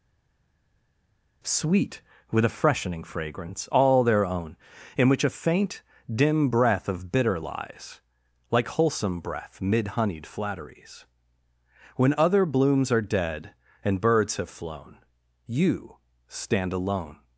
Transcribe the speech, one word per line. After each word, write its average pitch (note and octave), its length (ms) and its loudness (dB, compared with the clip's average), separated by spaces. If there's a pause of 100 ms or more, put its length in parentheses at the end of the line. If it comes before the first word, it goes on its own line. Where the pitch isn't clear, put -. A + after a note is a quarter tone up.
(1400)
Sweet - 580 -2 (300)
with A2 140 2
a A2 40 2
freshening F#2 540 0
fragrance, E2 680 -8
all C3 340 4
their G#2+ 220 4
own, F2 320 -4 (400)
In B2+ 120 6
which C3+ 160 2
a C3 40 2
faint, F3+ 540 -2 (300)
dim D3+ 360 2
breath A#2 420 2
of F#2 220 -6
bitter A2+ 300 0
lies, - 640 -12 (500)
Like A#2+ 180 0
wholesome G2+ 520 0
breath D#2 400 -10
mid G#2 280 0
honeyed G#2+ 380 -2
flatteries; F2+ 760 -10 (920)
When C3+ 180 2
other F3+ 300 4
blooms C3+ 460 2
are A#2 100 4
dead, E2+ 540 -4 (300)
and G2 160 2
birds A2 360 2
have F2+ 140 -6
flown, D#2 480 -12 (480)
You B2+ 520 -2 (280)
stand F#2 460 -2
alone. F#2 480 -4 (160)